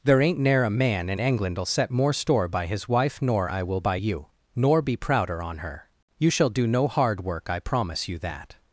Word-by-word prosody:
There 135 Hz, -1 st, +6 dB
ain't 160 Hz, +3 st, +3 dB
ne'er 135 Hz, -2 st, +4 dB
a 110 Hz, -, 0 dB
man 105 Hz, -6 st, 0 dB
in 100 Hz, +2 st, -3 dB
England'll 100 Hz, -8 st, -1 dB
set -, -, +1 dB
more 135 Hz, +4 st, +2 dB
store 90 Hz, -, +1 dB
by 90 Hz, 0 st, -3 dB
his 105 Hz, +5 st, -5 dB
wife 125 Hz, +4 st, +1 dB
nor 110 Hz, -, 0 dB
I 95 Hz, 0 st, -3 dB
will 95 Hz, +1 st, -3 dB
by 95 Hz, -, 0 dB
you, 95 Hz, -5 st, -4 dB, 0.3 s
nor 140 Hz, +6 st, +4 dB
be 130 Hz, -5 st, -2 dB
prouder 95 Hz, -, -1 dB
on 85 Hz, -1 st, -8 dB
her. -, -, -11 dB, 0.3 s
You 160 Hz, +1 st, +4 dB
shall 165 Hz, -4 st, +3 dB
do 120 Hz, +1 st, 0 dB
no 125 Hz, +5 st, +3 dB
hard 115 Hz, -, 0 dB
work 90 Hz, -2 st, -6 dB
I 90 Hz, -, -2 dB
promise 95 Hz, -5 st, -3 dB
you 90 Hz, -3 st, -6 dB
that. -, -, -9 dB
115 Hz, 225 wpm, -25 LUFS, 90-135 Hz, 0.3 s, There